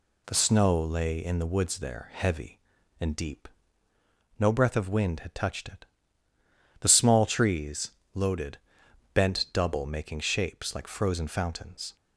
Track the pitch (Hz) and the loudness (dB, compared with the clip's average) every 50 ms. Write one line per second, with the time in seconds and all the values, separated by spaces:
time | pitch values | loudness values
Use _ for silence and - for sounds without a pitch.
0 | _ _ _ _ _ - 104 - - - 110 107 101 95 87 82 80 80 80 85 | _ _ _ _ _ -4 -2 0 2 4 4 6 6 6 4 2 2 0 -2 -2
1 | 82 80 80 80 85 87 90 87 82 82 92 98 95 85 - - 69 65 60 58 | 0 -2 -2 -4 -4 -4 -2 -2 -2 0 0 0 0 0 -4 -8 -8 -10 -10 -12
2 | - - - - - 95 80 73 60 - - _ _ _ _ _ _ _ _ _ | -14 -16 -8 -2 -2 -2 -2 -2 -8 -14 -16 _ _ _ _ _ _ _ _ _
3 | 85 80 76 - 85 76 69 _ _ - _ _ _ _ _ _ _ _ _ _ | -4 -4 -4 -4 -6 -6 -8 _ _ -20 _ _ _ _ _ _ _ _ _ _
4 | _ _ _ _ _ _ _ - 107 104 110 123 131 117 - 117 98 92 98 107 | _ _ _ _ _ _ _ 2 2 2 4 4 2 2 2 -2 -2 0 0 0
5 | 104 90 80 76 - 85 _ - - 95 - - - - - - - _ _ _ | 0 0 -2 -4 -8 -12 _ -4 -4 -4 -4 -6 -12 -14 -18 -18 -20 _ _ _
6 | _ _ _ _ _ _ _ _ _ _ _ _ _ _ _ _ - 101 - - | _ _ _ _ _ _ _ _ _ _ _ _ _ _ _ _ 4 4 4 6
7 | - 120 113 110 110 - - - 120 107 92 78 73 73 76 - - - _ _ | 8 6 6 6 4 2 2 2 2 2 2 0 -4 -8 -8 -8 -10 -10 _ _
8 | _ _ _ 98 98 95 95 85 73 71 - - _ _ _ _ _ _ _ _ | _ _ _ -2 0 0 0 -2 -6 -8 -10 -16 _ _ _ _ _ _ _ _
9 | _ _ _ 98 95 95 92 - - _ - 98 90 85 78 71 69 71 76 76 | _ _ _ 2 2 4 2 0 -4 _ 0 0 0 0 0 -4 -4 -4 -6 -8
10 | 76 - 80 76 - - - 110 95 80 - _ - - - 73 - - - - | -8 -8 -10 -6 -4 -4 -2 -2 -2 -4 -6 _ -10 -8 -8 -8 -12 -12 -6 -2
11 | 110 95 87 82 82 76 - 104 90 85 82 - - 82 90 - - - - _ | -2 -2 0 -2 -4 -4 -4 -4 -4 -4 -6 -8 -14 -16 -14 -14 -14 -14 -14 _
12 | _ _ _ | _ _ _